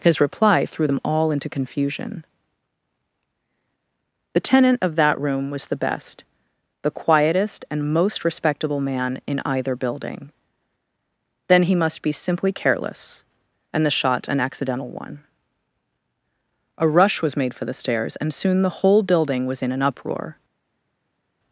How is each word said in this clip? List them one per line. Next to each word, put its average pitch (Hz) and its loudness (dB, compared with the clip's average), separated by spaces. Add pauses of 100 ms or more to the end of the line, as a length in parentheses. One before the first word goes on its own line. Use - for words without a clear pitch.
"'His 165 4
reply 156 4
threw 156 -2
them 139 0
all 156 0
into 147 -2
confusion. 139 -4 (2000)
The - 2
tenant 254 4
of 165 0
that 151 2
room 139 -2
was 139 -8
the 143 -4
best, - -6 (600)
the - 0
quietest 165 0
and 151 -2
most 180 0
respectable 147 -2
man 131 -2
in 143 -4
either 131 -2
building. 139 -6 (1160)
"'Then 180 8
he 180 2
must 165 0
be 151 -2
simply 185 -2
careless - -4 (480)
and 156 0
the 147 2
shot 127 -2
an 139 0
accidental 131 -4
one. - -12 (1600)
A 165 2
rush 180 4
was 147 -2
made 131 0
for - -8
the 123 -6
stairs 120 -4
and 156 -4
soon 190 0
the 185 -2
whole 202 6
building 143 0
was 131 -4
in 127 -2
an 131 -2
uproar. - -4 (1120)